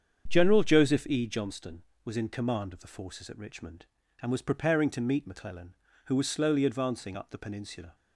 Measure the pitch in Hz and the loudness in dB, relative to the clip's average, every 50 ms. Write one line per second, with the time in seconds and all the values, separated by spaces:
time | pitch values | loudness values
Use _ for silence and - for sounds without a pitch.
0 | _ _ _ _ _ - - 175 175 190 214 214 165 - 156 156 151 131 147 135 | _ _ _ _ _ 4 6 8 8 8 8 6 6 8 8 8 8 6 4 0
1 | - - 147 123 120 110 - 113 104 101 - - - 92 82 87 _ _ _ _ | 0 -2 -2 -2 -2 -2 -4 -6 -6 -6 -10 -12 -14 -14 -14 -14 _ _ _ _
2 | _ 120 107 117 113 110 - - 120 120 120 107 101 95 90 - - - - - | _ -6 -4 -4 -4 -4 -4 -4 -2 -2 -2 -2 -4 -8 -12 -14 -18 -18 -14 -14
3 | 95 90 - - 87 - - - 104 - - - - 82 82 85 - _ _ _ | -14 -12 -14 -16 -16 -16 -16 -14 -16 -16 -14 -14 -14 -14 -14 -16 -20 _ _ _
4 | _ _ _ _ - 120 127 123 - - 135 - - 156 165 156 151 139 - 117 | _ _ _ _ -4 -4 -4 -4 -2 -4 -4 -2 0 0 2 2 2 0 0 -2
5 | 120 120 139 147 - 92 90 - - 104 92 87 87 90 - _ _ _ _ _ | -2 0 -2 -2 -4 -8 -18 -14 -12 -12 -12 -12 -16 -18 -20 _ _ _ _ _
6 | _ - 135 131 139 - - - 151 156 151 143 139 139 113 135 131 127 120 - | _ -2 -2 0 0 -2 -2 -2 0 0 2 2 0 0 0 -2 -4 -4 -4 -6
7 | - 101 92 98 - _ - - - 107 101 104 101 - - - 87 85 _ _ | -10 -12 -12 -12 -12 _ -16 -14 -12 -12 -10 -10 -12 -14 -14 -16 -18 -18 _ _
8 | _ _ _ | _ _ _